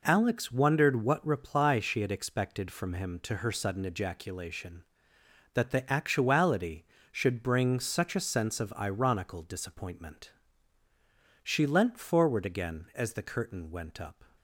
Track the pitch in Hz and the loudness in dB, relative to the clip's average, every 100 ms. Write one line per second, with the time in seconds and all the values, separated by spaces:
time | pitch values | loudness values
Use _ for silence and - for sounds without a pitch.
0 | - 185 233 233 - 120 147 156 147 127 | 6 4 4 0 -4 2 4 6 4 4
1 | 107 156 156 143 - 143 147 123 - 113 | 0 0 0 -4 -2 2 4 2 0 -2
2 | 101 101 - - 98 - 92 - 95 90 | -2 -4 -4 -4 -4 -4 -8 -6 -6 -4
3 | 95 87 - 107 117 - 101 95 95 87 | -6 -8 -6 -4 -4 -2 -4 -4 -6 -4
4 | 95 87 - 92 85 - 87 85 _ _ | -4 -6 -10 -8 -8 -10 -12 -16 _ _
5 | _ _ _ _ _ - 120 131 127 139 | _ _ _ _ _ -2 0 -2 0 -2
6 | - - 127 143 180 104 87 80 _ _ | 0 2 4 6 4 2 -4 -8 _ _
7 | _ - 131 120 123 123 127 127 - - | _ 0 0 0 0 2 4 2 0 -2
8 | 170 196 - 123 110 - 107 - 101 98 | 0 -2 -2 0 0 -2 -6 -4 -4 0
9 | 131 107 90 87 80 90 - - 92 85 | 2 2 -4 -12 -10 -10 -10 -10 -10 -10
10 | 80 76 - _ _ _ _ _ _ _ | -14 -16 -20 _ _ _ _ _ _ _
11 | _ _ _ _ - - 147 165 240 - | _ _ _ _ -4 0 4 4 4 0
12 | - 170 160 113 95 90 87 80 85 - | 2 4 6 4 -2 -4 -4 -6 -10 -6
13 | 117 - - - 117 95 80 85 82 - | -4 -6 -6 -6 -6 -8 -10 -10 -10 -12
14 | 80 - - _ | -14 -14 -20 _